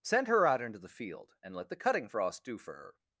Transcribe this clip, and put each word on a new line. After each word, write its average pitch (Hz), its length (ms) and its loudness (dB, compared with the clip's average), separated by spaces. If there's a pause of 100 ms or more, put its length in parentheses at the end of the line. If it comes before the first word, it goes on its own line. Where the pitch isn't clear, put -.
Send 247 240 2
her 220 200 6
out 131 140 4
into 110 180 -8
the 87 80 -14
field, - 560 -10
and 95 120 -12
let 90 140 -6
the 180 60 -6
cutting 185 340 0
frost 92 340 -2
do 117 140 -8
for 82 160 -14
her. 71 220 -18 (240)